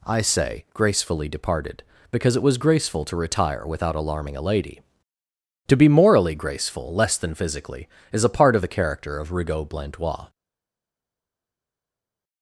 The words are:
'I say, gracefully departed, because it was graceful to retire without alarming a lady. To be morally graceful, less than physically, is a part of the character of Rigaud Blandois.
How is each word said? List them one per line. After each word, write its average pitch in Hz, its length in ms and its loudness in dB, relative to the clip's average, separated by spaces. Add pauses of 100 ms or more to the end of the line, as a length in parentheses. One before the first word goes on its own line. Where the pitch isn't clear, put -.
'I 110 160 0
say, 65 520 -2
gracefully 87 560 0
departed, - 540 -6 (280)
because 120 240 2
it 117 60 2
was 131 160 4
graceful 147 480 0
to - 100 -8
retire 82 500 -2
without 80 300 -2
alarming 76 400 -4
a 67 60 -8
lady. 95 400 -2 (880)
To 139 100 6
be 151 100 8
morally 147 480 6
graceful, 71 580 -8
less - 240 2
than 82 180 -6
physically, 71 520 -8 (240)
is 107 120 0
a 117 60 4
part 135 260 2
of 95 80 0
the 85 60 -4
character 73 520 -6
of 76 120 -10
Rigaud 80 380 -4
Blandois. 76 600 -8 (2000)